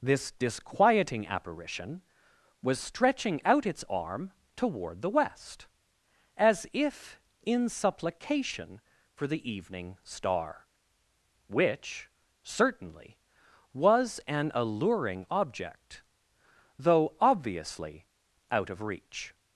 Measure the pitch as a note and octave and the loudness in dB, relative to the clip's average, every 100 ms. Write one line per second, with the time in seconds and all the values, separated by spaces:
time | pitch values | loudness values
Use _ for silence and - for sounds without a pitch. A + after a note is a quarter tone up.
0 | B2 C3+ - - B2 - - - G#3 A3 | 2 0 0 -4 -4 -4 -12 4 6 6
1 | E3+ A2+ F#2 F#2+ F2+ E2 E2 - F2+ F3 | 0 -4 -4 -6 -6 -12 -12 -10 -10 -12
2 | _ _ _ _ _ _ - C3 - - | _ _ _ _ _ _ -2 -2 -4 2
3 | B3 - A3+ D#3 F#3 C#4+ G#3 D3+ - F#2+ | 4 4 -2 0 4 4 2 -6 -4 -4
4 | E2 G2+ F#3 _ _ - B3 B2 E2+ F2 | -4 -6 -8 _ _ -4 -2 -2 -6 -4
5 | E3+ C4+ - - - - - _ _ _ | 0 0 0 -4 -20 -20 -20 _ _ _
6 | _ _ _ - G#3+ G#3+ - A#3+ D4 - | _ _ _ 4 4 4 -4 -2 -2 -2
7 | - - _ _ - A#3+ A#3+ - G3 - | -20 -20 _ _ -2 0 0 0 -2 0
8 | E3 - - D4 B3 - E2 F#2+ _ _ | -6 -6 -4 -2 -2 -8 -12 -16 _ _
9 | _ - C#3+ D#3 C#3 G2+ E2+ F#2 F2 F#2+ | _ -8 -4 -4 -4 -8 -8 -10 -10 -14
10 | - - G2 F2+ D#2+ - _ _ _ _ | -16 -4 0 0 -2 -12 _ _ _ _
11 | _ _ _ _ _ G#2 E3 C3 - - | _ _ _ _ _ 2 2 0 -10 -14
12 | - _ _ _ - - B3+ - F2 D#2+ | -16 _ _ _ -14 2 2 2 -16 -16
13 | - _ _ _ _ _ _ B2+ F3+ A#3 | -20 _ _ _ _ _ _ 2 6 6
14 | B3 - - D3 D3+ - A#2 G#2+ F3 A3+ | 2 -6 -4 -2 0 0 -2 0 0 0
15 | A#2 F#2 F#2 F3+ E3 - F2 - _ - | -2 -6 -4 -2 -2 -6 -12 -12 _ -20
16 | _ _ _ _ _ _ _ - D3+ E3 | _ _ _ _ _ _ _ 0 4 6
17 | D#3 - A#3 A3+ A#2+ F2 D#2 - D#2 D#2 | 4 4 4 4 0 -6 -8 -10 -10 -10
18 | _ _ _ _ _ A2 F#2 F#2 G#2+ F#2+ | _ _ _ _ _ -2 -2 -6 -6 -8
19 | _ - - _ _ | _ -14 -14 _ _